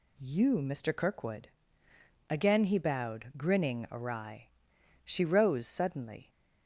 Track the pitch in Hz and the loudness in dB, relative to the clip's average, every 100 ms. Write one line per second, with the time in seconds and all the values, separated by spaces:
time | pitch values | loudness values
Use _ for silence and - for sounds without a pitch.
0 | _ _ 131 151 269 220 139 139 - - | _ _ -6 2 4 4 0 -2 -2 -2
1 | 175 - 117 107 - _ _ _ _ - | -2 -2 -8 -8 -14 _ _ _ _ -20
2 | _ _ _ 156 202 214 202 196 156 131 | _ _ _ 2 4 4 4 2 0 -2
3 | 117 113 120 135 151 196 151 120 113 123 | -4 -6 -12 -6 0 2 2 -2 -8 -8
4 | 123 113 107 110 - _ _ _ _ _ | -6 -6 -8 -16 -20 _ _ _ _ _
5 | - - 170 190 214 131 117 - 180 143 | -6 -2 4 4 4 2 0 0 -2 -4
6 | 113 107 - _ _ _ | -10 -14 -18 _ _ _